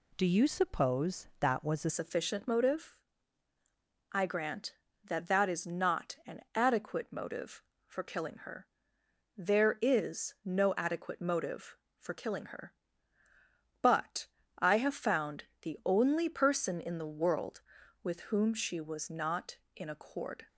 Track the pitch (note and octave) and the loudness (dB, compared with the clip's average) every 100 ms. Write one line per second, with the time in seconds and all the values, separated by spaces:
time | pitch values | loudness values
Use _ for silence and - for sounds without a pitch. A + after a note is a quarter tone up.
0 | _ - F#3 F#3 C#4+ - F#4+ - C3 B2+ | _ 0 4 6 4 2 -2 2 2 2
1 | E3 - - - C#3 C3 D3 D#3 E3 - | 0 -4 -14 0 2 2 0 0 0 -2
2 | D#3+ E3+ - G3+ A3+ A#3 B3+ D#4 - _ | -2 -2 -2 -4 0 4 4 2 -6 _
3 | _ _ _ _ _ _ _ _ _ _ | _ _ _ _ _ _ _ _ _ _
4 | _ G3 F#3 F3 D3+ G3+ - _ _ _ | _ -2 -2 -2 -6 -8 -12 _ _ _
5 | - E3 E3+ F#3+ G3 E3+ F3 F3 F#3 E3 | -6 -6 2 2 2 0 -4 0 0 0
6 | - - - E3+ - A3 B3 A3+ - E3 | -6 -16 -14 -14 -6 0 2 2 -2 -6
7 | - A#2 G2 - - - _ _ _ - | -6 -8 -6 -8 -8 -14 _ _ _ -10
8 | - F3+ D#3+ - - - - _ _ _ | -6 -6 -6 -10 -14 -14 -18 _ _ _
9 | _ _ _ - F3 G#3 G#3+ - B3+ B3 | _ _ _ -8 2 4 4 4 4 4
10 | D#3 E3+ - - F#3 F#3 G3 - E3+ E3+ | 2 -6 -10 -8 -2 2 2 2 -2 -4
11 | - - F3 E3+ D3+ - - - _ _ | -6 -6 -2 -2 -2 -6 -12 -20 _ _
12 | - - A#2 A2 - - - _ _ _ | -12 -8 -6 -6 -8 -14 -16 _ _ _
13 | _ _ _ _ _ _ _ _ B3 G#3+ | _ _ _ _ _ _ _ _ 4 4
14 | - - - _ _ - F3+ G#3+ C#4 C#4 | 0 -12 -12 _ _ 0 4 4 2 0
15 | A#3 E3+ D3+ D3 - _ E3 - - F#3+ | 0 0 0 -8 -16 _ -10 -4 2 4
16 | C4 D#4 E4 - C#4 C#4 - E3+ - E3+ | 4 2 -2 2 2 2 -2 -4 -6 -6
17 | D#3 D3+ F3 - - - _ - - _ | -6 0 2 2 -2 -10 _ -20 -20 _
18 | F#3 E3+ - G#3 A3 A3 - E3+ D#3 D#3 | -6 -6 -2 2 2 0 -4 -6 -6 -8
19 | - D#3+ D#3 F3 - - _ - D#3 D3+ | -6 -4 -2 -2 -6 -18 _ -12 -10 -10
20 | - F#3 - - - | -10 -8 -8 -10 -16